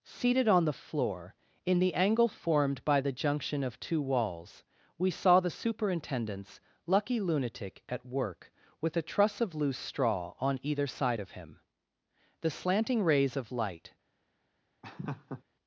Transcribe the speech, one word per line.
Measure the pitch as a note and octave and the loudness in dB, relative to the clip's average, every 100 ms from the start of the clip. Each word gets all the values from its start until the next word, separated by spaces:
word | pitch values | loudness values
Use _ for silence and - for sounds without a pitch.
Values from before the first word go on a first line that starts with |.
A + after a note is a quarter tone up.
Seated | - - B3 B3 A3 | -20 -2 2 4 4
on | F3+ | 4
the | D#3+ | 4
floor, | C#3 - D#3 A#2+ F2+ F2 _ _ _ | -2 -6 -2 0 -2 -10 _ _ _
in | - F3+ | 0 2
the | F#3 | 2
angle | E3+ F#3+ A3+ A#3 | 2 2 4 2
formed | - - D3+ C#3+ C3+ | 0 0 2 2 0
by | - C#3+ | 2 2
the | C3+ | 2
junction | B2+ D3 D3 - C#3+ | -2 -2 -2 -2 -2
of | C3 - | -4 -6
two | - D#3+ | -4 -2
walls, | C3+ C3 G#2+ E2+ F2 - _ _ _ _ | 0 0 0 -4 -12 -20 _ _ _ _
we | F#3 | -2
saw | - F#3+ F3+ | 2 6 6
the | F3 | 4
superintendent's | - A#3 A3 G#3 F3 - B2+ A2 G2 G2 - _ _ - | -4 -4 -2 -2 -2 -2 -2 -2 -6 -10 -18 _ _ 2
"lucky | F#3+ - A#3+ | 2 2 -2
lunatic" | F#3 D3+ B2 - G2 - - | 0 0 0 -4 -10 -12 -8
at | B2+ | -8
work, | B2 C3 A2 E2+ - _ _ _ | -4 -4 -4 -6 -18 _ _ _
with | D#3+ E3+ | -2 -2
a | |
truss | - - G#3 - | -2 2 2 2
of | G#3+ | -4
loose | D3+ C#3+ B2+ | 0 -2 -2
straw | - - B2 G2 F2 - | -8 0 0 0 -4 -2
on | C3+ C3+ | -2 -2
either | D3+ C#3+ C#3+ | -2 -2 -4
side | - C3 A#2 | -2 -2 -2
of | G2 | -6
him. | F#2 D#2+ - _ _ _ _ _ _ _ _ | -12 -14 -18 _ _ _ _ _ _ _ _
The | D#3+ | -6
slanting | - F3+ G3 A3+ A#3+ | -4 0 0 0 2
rays | F3 C#3+ C#3 C#3 | 4 4 2 -2
of | A#2 | -4
light | B2 G#2+ E2+ - _ _ _ _ _ _ _ _ _ - - - - _ B2+ _ _ | -4 -4 -6 -16 _ _ _ _ _ _ _ _ _ -20 -12 -10 -10 _ -16 _ _